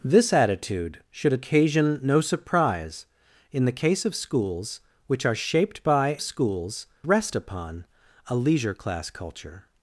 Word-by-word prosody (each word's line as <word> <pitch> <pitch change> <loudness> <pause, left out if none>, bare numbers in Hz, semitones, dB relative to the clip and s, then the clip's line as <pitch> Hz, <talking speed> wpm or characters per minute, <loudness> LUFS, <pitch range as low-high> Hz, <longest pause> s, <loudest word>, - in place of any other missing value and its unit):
This 230 +5 +5
attitude 90 -4 +1
should 150 -3 0
occasion 150 +3 +3
no 140 +3 +4
surprise 155 - -1 0.5
in 130 -3 0
the 125 0 -1
case 165 +7 +1
of 220 - -2
schools 100 - -4 0.2
which 135 -2 -1
are 115 - +1
shaped 165 - 0
by 145 -1 +3
schools 100 -6 -4 0.2
rest 210 +4 +2
upon 85 -3 -8 0.4
a 125 - -2
leisure 125 -5 +1
class - - -7
culture. - - -14
135 Hz, 135 wpm, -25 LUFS, 100-160 Hz, 0.5 s, This